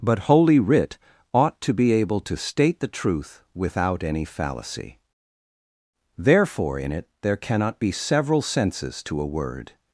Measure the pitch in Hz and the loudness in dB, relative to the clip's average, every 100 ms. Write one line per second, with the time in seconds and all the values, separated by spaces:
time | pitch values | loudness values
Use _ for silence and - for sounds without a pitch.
0 | 113 110 - 151 165 147 98 113 76 - | 2 0 4 6 8 4 4 2 2 -8
1 | _ _ _ 123 151 _ - 110 123 110 | _ _ _ 0 0 _ -4 2 2 2
2 | 95 104 - 87 - - 151 175 127 - | 2 -2 -4 -8 -4 0 0 0 -8 -4
3 | 110 80 71 - _ 87 90 - 92 90 | -2 -2 -6 -20 _ -6 -4 -2 -2 -2
4 | 82 80 78 - 76 62 - - 50 - | -4 -4 -4 -6 -6 -6 -10 -12 -14 -18
5 | _ _ _ _ _ _ _ _ _ _ | _ _ _ _ _ _ _ _ _ _
6 | _ - 95 185 196 - 80 67 69 80 | _ -2 4 4 4 -2 -4 -4 -4 -6
7 | - _ 104 101 - 110 107 - 104 - | -8 _ -2 -2 -2 0 0 -2 -4 -4
8 | - 147 143 156 - 143 98 - 65 - | -2 0 2 0 0 0 0 -2 -10 -10
9 | - 76 73 76 65 64 58 _ _ | -8 -4 -4 -4 -6 -8 -14 _ _